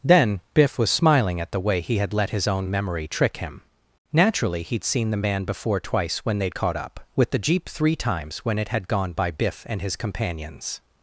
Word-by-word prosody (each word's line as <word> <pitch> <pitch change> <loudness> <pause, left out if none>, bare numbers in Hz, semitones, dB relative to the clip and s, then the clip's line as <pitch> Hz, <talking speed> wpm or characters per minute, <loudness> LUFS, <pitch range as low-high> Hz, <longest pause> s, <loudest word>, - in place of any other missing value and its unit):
Then 135 - +6
Biff 150 -4 +5
was 115 - +3
smiling 130 - +4
at 85 - -6
the 100 - -1
way 95 -2 +1
he 110 +6 -1
had 100 +1 -1
let 105 -2 0
his 105 -2 0
own 95 -2 -1
memory 90 -5 -2
trick - - +1
him. - - -9 0.5
Naturally, 160 - +3
he'd 95 +3 -4
seen 115 -4 +1
the 105 - 0
man 100 -1 -1
before - - -2
twice 85 -1 -1
when 105 -3 -2
they'd 95 -2 -2
caught - - -1
up - - -9 0.2
with - - +3
the - - +1
jeep 165 - 0
three 155 0 +1
times 80 - -3
when 115 -3 -2
it 105 -1 -2
had 110 -5 -2
gone 95 -3 -1
by 85 +1 -1
Biff 75 - -3
and 110 -4 -4
his 95 -2 -3
companions. 85 -7 -5
100 Hz, 220 wpm, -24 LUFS, 90-115 Hz, 0.5 s, Then